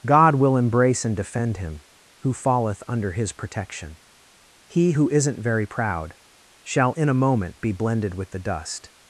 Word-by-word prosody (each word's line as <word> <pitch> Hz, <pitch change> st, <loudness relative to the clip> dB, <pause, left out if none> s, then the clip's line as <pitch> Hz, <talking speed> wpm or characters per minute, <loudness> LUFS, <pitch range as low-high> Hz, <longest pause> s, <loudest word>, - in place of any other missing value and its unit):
God 155 Hz, +1 st, +8 dB
will 135 Hz, -1 st, +4 dB
embrace 125 Hz, 0 st, +3 dB
and 110 Hz, -2 st, -1 dB
defend 110 Hz, +2 st, -4 dB
him 80 Hz, -5 st, -10 dB, 0.4 s
Who 130 Hz, -, -1 dB
falleth 120 Hz, -5 st, 0 dB
under 110 Hz, -5 st, -3 dB
His 110 Hz, -3 st, -3 dB
protection. 80 Hz, 0 st, -10 dB, 0.7 s
He 175 Hz, 0 st, +3 dB
who 150 Hz, -2 st, +3 dB
isn't 145 Hz, -6 st, +1 dB
very 110 Hz, -3 st, 0 dB
proud 100 Hz, -8 st, -4 dB, 0.5 s
Shall 125 Hz, 0 st, +1 dB
in 155 Hz, 0 st, 0 dB
a 135 Hz, -, +3 dB
moment 130 Hz, -8 st, +1 dB
be 110 Hz, -1 st, -1 dB
blended 110 Hz, -2 st, -2 dB
with 95 Hz, -1 st, -9 dB
the 95 Hz, -, -8 dB
dust. 95 Hz, -, -7 dB
115 Hz, 165 wpm, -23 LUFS, 100-130 Hz, 0.7 s, God